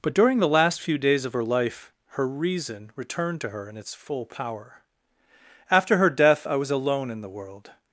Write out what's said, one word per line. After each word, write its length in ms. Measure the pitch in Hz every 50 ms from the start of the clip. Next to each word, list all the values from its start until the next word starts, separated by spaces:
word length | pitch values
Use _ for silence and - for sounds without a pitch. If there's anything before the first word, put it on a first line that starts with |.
But 120 | - 156 139
during 260 | 190 220 254 262 240
the 80 | 185
last 340 | 151 151 156 160 170 170 -
few 160 | - - 151
days 280 | 139 131 139 143 139 131
of 80 | 127 -
her 100 | 123 113
life, 480 | 117 123 123 123 113 - - - - _ _ _ _
her 160 | - - 135
reason 640 | 131 135 143 160 180 185 175 147 - 110 104 107 110 _
returned 440 | - 123 - - - 170 170 170 156
to 80 | - 107
her 200 | 101 104 101 104
in 80 | 107
its 160 | 110 104 - -
full 320 | - - - 147 131 117
power. 560 | _ - - 127 117 113 104 107 123 - _ _ _ _ _ _ _ _ _ _ _ _ _ _ _ _ _ _ _
After 280 | 185 185 185 - 226
her 120 | 180 190 175
death 380 | 135 135 147 151 151 151 -
I 120 | - 151
was 140 | 139 143 131
alone 400 | 143 135 135 143 139 139 135 123
in 100 | 113 110
the 80 | 107 98
world. 420 | 95 104 98 98 98 101 104 - - _ _ _